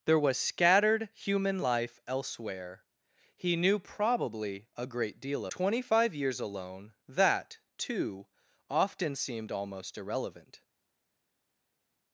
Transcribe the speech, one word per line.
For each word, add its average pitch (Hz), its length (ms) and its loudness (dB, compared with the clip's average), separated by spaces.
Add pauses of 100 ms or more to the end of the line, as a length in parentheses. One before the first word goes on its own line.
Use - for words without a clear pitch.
There 160 140 6
was 143 180 4
scattered 208 760 4
human 196 500 0
life 120 460 0
elsewhere, 98 760 -6 (500)
he 175 200 0
knew 190 240 2
probably 113 880 -2 (100)
a 123 100 -6
great 120 340 -4
deal 135 260 -4
twenty 202 360 -2
five 226 320 2
years 131 260 -2
alone, 98 520 -8 (140)
that, 135 520 2 (200)
too, 117 480 -4 (440)
often 151 460 0
seemed 113 360 -6
almost 98 460 -6
irrelevant. 98 640 -6 (1500)